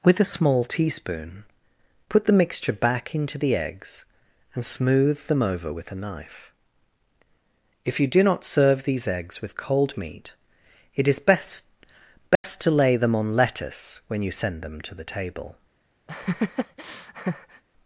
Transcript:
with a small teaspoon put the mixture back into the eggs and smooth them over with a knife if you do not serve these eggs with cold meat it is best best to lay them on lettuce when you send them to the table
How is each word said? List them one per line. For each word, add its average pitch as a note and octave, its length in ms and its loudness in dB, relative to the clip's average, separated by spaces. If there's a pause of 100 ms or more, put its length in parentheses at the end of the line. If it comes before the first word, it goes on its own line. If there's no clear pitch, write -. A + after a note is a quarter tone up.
with F3+ 160 6
a G3 60 4
small C3+ 380 2
teaspoon F#2 800 -4 (640)
put G#3+ 160 2
the G3+ 80 4
mixture F3+ 400 2
back A#2+ 400 -2
into D3+ 240 -4
the C#3 180 2
eggs E2 480 -8 (520)
and B2 100 -4
smooth C3+ 600 2
them C#3+ 160 2
over F2 280 -2
with E2 220 -8
a G2 40 -8
knife F#2+ 580 -12 (1300)
if - 160 -4
you C#3 80 2
do F3+ 160 4
not F#3+ 220 0
serve C#3 380 4
these C3 240 -2
eggs F2+ 340 -4
with - 160 -10
cold C3+ 400 0
meat F2 340 -10 (640)
it C3+ 100 0
is C#3 140 2
best - 460 0 (640)
best - 320 0
to E3+ 80 2
lay C#3 260 6
them A#2 180 2
on G#2+ 220 0
lettuce - 720 -2
when G#2+ 140 -4
you F#2+ 100 -2
send F2 300 -4
them D#2 200 -12
to - 120 -14
the F2 100 -14
table - 560 -10 (2250)